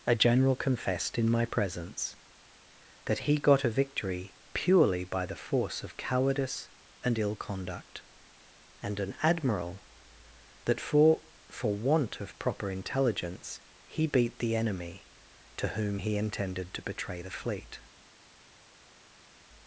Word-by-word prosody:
A 120 - +6
general 125 +3 +6
confessed, 120 -7 -1
in 115 -1 +3
my 115 0 +3
presence, 90 -6 -3 0.9
"that - - -1
he 150 - +6
got 145 -2 +6
a 120 - +4
victory 100 -7 -2 0.2
purely 155 - +5
by 90 0 -2
the - - -6
force - - -2
of - - -11
cowardice 135 +1 0 0.3
and 120 -2 +1
ill 105 0 0
conduct;" 95 -4 -8 0.8
and 100 0 -4
an 100 -1 -3
admiral, 120 - +1 0.9
"that, - - +2
for 155 +2 +6 0.3
for 105 -5 -1
want 135 +4 +1
of - - -9
proper 100 - -2
intelligence, 95 -2 -2 0.2
he 155 - -1
beat 125 -5 +2
the 115 -1 0
enemy, 95 -5 -3 0.5
to - - -1
whom 105 -1 -2
he 105 +2 -2
intended 95 -3 -3
to - - -5
betray 90 -1 -5
the 95 +2 -10
fleet." - - -6
110 Hz, 130 wpm, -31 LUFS, 95-135 Hz, 0.9 s, A